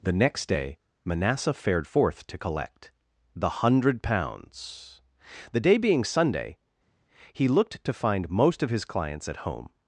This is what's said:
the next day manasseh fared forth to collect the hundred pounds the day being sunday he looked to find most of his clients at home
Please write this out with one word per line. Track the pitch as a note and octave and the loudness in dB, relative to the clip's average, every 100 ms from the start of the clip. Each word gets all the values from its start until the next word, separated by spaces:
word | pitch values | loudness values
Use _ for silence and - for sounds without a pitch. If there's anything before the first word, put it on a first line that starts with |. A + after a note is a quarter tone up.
the | F#2 | 0
next | F2+ C3 - - | 2 2 0 -2
day | E2 C2+ C#2+ _ _ | -2 -2 -10 _ _
manasseh | F2 E2+ G2 C3 - | -4 -2 0 0 -4
fared | - - F2 | -2 0 0
forth | D2+ D3 G2 - - | 0 2 2 0 -16
to | - | -8
collect | - D#2 A#1+ _ - _ _ _ _ | -6 -6 -8 _ -20 _ _ _ _
the | F2+ E2+ | -4 -4
hundred | - A#2 C3 B2+ A#2+ | 2 4 4 2 0
pounds | G#2+ G#2 C#2 G1+ G1+ - - - - - _ _ - - - | -2 -2 -2 -8 -18 -18 -18 -18 -20 -20 _ _ -20 -20 -4
the | A#2 | 0
day | B2 A3+ | 4 4
being | A3 D3+ | 4 2
sunday | G#2+ E3 E3 D#2 A1 - _ _ _ _ _ _ - | 2 2 2 0 -6 -14 _ _ _ _ _ _ -20
he | - C3+ | 0 2
looked | D3 A3+ - | 2 0 -4
to | - | -6
find | - A2+ G2 E2 | -2 0 0 0
most | F#2+ D3+ - | 4 4 2
of | B2+ | -2
his | A2+ - | -2 -4
clients | G2 D2+ D2 D#2+ | -4 -4 -6 -8
at | D#2 | -8
home | F2+ A#1 - _ | -8 -8 -12 _